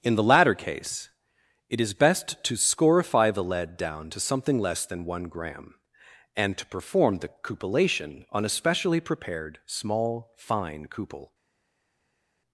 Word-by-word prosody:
In 120 -1 +2
the 110 0 +4
latter - - +9
case - - -7 0.6
it 120 - -4
is 110 -4 0
best 150 - +3
to 120 - 0
scorify 155 - +5
the 100 -1 -3
lead 90 -1 -5
down 80 -1 -7
to - - -11
something 135 0 0
less 105 - -2
than 85 -2 -9
one 90 0 -6
gram, 85 -2 -11 0.6
and 100 -2 0
to - - -7
perform - - +1
the - - -8
cupellation 75 -2 -2
on 105 - -2
a 105 - -2
specially 165 - +1
prepared 80 - -7
small 115 +2 -4
fine 90 -10 -5
cupel. - - -12
105 Hz, 145 wpm, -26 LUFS, 85-120 Hz, 0.6 s, latter